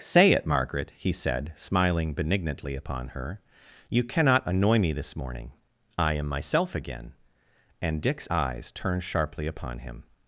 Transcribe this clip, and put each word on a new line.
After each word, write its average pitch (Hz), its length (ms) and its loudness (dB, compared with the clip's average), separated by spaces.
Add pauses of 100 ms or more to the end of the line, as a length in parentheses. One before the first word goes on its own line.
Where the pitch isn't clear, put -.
"Say 185 280 8
it, 80 160 2
Margaret," 71 480 -2
he - 160 -2
said, 71 440 -2
smiling 85 600 0
benignantly 80 600 -2
upon 65 340 -8
her. 67 300 -8 (480)
"You 120 160 2
cannot 131 440 2
annoy 101 320 4
me 85 140 2
this 73 220 -4
morning. 62 360 -8 (440)
I 78 200 0
am 73 120 -2
myself 73 460 0
again," 62 400 -8 (720)
and 78 180 0
Dick's 143 280 -2
eyes 67 420 -2
turned 90 320 -2
sharply 76 420 -2
upon 62 340 -6
him. 60 260 -12 (220)